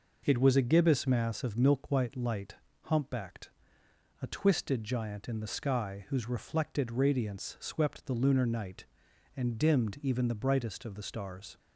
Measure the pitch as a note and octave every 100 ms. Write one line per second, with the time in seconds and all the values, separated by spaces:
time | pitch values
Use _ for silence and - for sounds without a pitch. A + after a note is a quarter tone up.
0 | _ _ - B2 C3 C3 B2 D#3+ E3 D3
1 | C3 B2 A#2 A2 B2 G#2 C3 C#3+ - C#3
2 | B2 B2+ A#2+ G#2+ G2 - _ _ - D#3
3 | C#3 A#2+ G2 - - _ _ _ _ _
4 | _ _ B2+ - G3 F3+ - B2 G#2+ A#2+
5 | A2 G#2 - A2+ G#2+ - C#3+ B2+ G2+ G2
6 | - C3+ A2 B2 - D#3+ D3+ - A#2+ A#2
7 | C#3 C3 G#2+ G2 - - - - D3+ -
8 | - A#2+ C3+ C3+ B2 A2+ G2 F#2+ - _
9 | _ _ _ - B2 A2 D#3 C#3+ A2 -
10 | C#3 B2 B2 G#2+ C3 C3+ A2+ - A2+ G2
11 | - A2+ G2 F#2 - - _